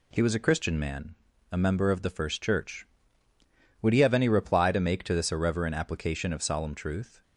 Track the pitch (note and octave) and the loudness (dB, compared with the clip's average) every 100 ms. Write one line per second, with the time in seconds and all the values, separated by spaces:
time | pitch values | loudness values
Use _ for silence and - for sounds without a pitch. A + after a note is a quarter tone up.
0 | _ - A#2 A2 - D#3+ - D#2+ D2 C#2 | _ 0 0 2 0 0 0 -2 -4 -6
1 | D#2+ - _ _ _ F2+ F#2+ F#2+ G2 F#2 | -12 -18 _ _ _ 0 2 2 2 2
2 | F2+ - D#2 - - F#2+ - - - _ | -2 -4 -4 -4 0 -2 -2 -16 -18 _
3 | _ _ _ _ _ _ _ _ A2 A#2+ | _ _ _ _ _ _ _ _ 2 4
4 | C3+ B2 B2 G#2+ - F2+ F2+ F#2+ F2 F#2+ | 4 4 4 2 4 2 4 2 0 -2
5 | - E2+ - D#2+ E2 E2 E2 D#2 D#2 D#2+ | 0 -2 0 0 0 0 -2 -4 -6 -4
6 | E2 D#2+ F#2 D2+ - D#2 D#2 D2 D#2 D#2+ | -4 -4 -4 -4 -4 -4 -4 -8 -8 -8
7 | A#2+ - _ | -10 -18 _